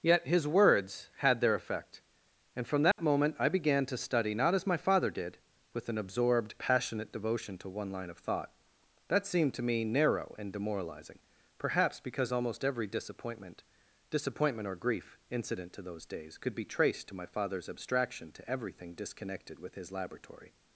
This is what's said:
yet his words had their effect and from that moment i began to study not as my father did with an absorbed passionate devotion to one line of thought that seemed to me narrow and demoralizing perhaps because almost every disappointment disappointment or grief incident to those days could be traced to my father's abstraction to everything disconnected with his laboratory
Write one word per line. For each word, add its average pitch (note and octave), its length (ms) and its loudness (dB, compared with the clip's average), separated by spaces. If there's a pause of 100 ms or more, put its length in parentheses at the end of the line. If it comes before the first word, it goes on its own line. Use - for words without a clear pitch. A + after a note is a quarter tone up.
yet E3+ 260 4
his D3+ 200 2
words D3 680 4
had B2+ 240 4
their A2+ 120 6
effect - 480 -4 (540)
and B2 120 -4
from D3 140 2
that F3 220 4
moment D3 340 2
i B2+ 120 2
began D3 380 2
to C3 100 -4
study A2 360 0
not C3+ 220 4
as F#3 100 -2
my F3+ 120 2
father E3 340 2
did F2+ 260 -6 (360)
with - 160 -4
an A2+ 80 0
absorbed A#2 600 0
passionate A#2+ 560 0
devotion A2 460 -2
to F#2+ 100 -8
one G2 220 -4
line F#2 180 -4
of E2+ 80 -12
thought F#2+ 340 -4 (580)
that G3+ 180 2
seemed D#3+ 260 2
to - 80 -6
me A#2 240 0
narrow A2 540 2
and G2+ 120 -6
demoralizing F#2+ 680 -4 (400)
perhaps D#3 400 0
because B2 320 -2
almost A#2+ 340 0
every B2 220 0
disappointment G2+ 760 -6 (460)
disappointment B2+ 580 0
or F#2+ 80 -4
grief G2+ 440 -4 (100)
incident F#2 440 -4
to G2 100 -10
those F2 240 -10
days D#2+ 320 -10
could A#2 160 -4
be G#2+ 100 -4
traced - 420 0
to F#2+ 80 -10
my F2+ 120 -8
father's F#2+ 420 -4
abstraction A#2+ 600 -4
to - 180 -14
everything F#2 460 -6
disconnected F#2+ 640 -8
with - 160 -12
his F2+ 160 -10
laboratory F2+ 640 -10 (220)